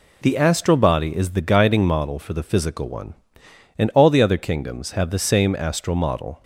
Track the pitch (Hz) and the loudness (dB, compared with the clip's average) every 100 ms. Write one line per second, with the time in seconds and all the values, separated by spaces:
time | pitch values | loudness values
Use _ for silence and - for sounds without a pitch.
0 | _ _ - - 151 170 - 151 101 80 | _ _ -2 2 0 0 2 4 4 2
1 | 80 85 92 95 80 101 107 110 92 78 | -2 -2 -2 -2 2 2 4 2 2 0
2 | 71 71 - 80 80 104 78 76 65 57 | -2 -8 -8 -8 -2 -2 -2 -8 -10 -10
3 | 52 - _ _ - - _ - 110 139 | -14 -18 _ _ -20 -20 _ -4 0 4
4 | 156 147 107 92 - 80 62 62 - - | 6 6 2 2 -2 -6 -6 -10 -8 -4
5 | 85 95 - 107 98 - 80 - - 87 | -4 -4 0 2 2 0 -4 -6 -4 -2
6 | 80 62 - 71 | -2 -4 -10 -14